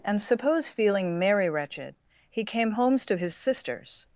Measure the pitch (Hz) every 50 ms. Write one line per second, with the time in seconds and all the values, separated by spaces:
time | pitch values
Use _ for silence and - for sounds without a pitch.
0 | - 202 208 208 - - 247 233 247 285 320 330 277 - - - 220 208 202 196
1 | 185 175 170 170 185 196 208 202 190 170 151 151 143 143 - 151 131 139 143 _
2 | _ _ _ _ _ _ _ 226 220 - - 226 233 220 214 240 247 254 269 254
3 | - - 202 175 180 175 165 - - 262 254 - - - 120 - - - - -
4 | - _ _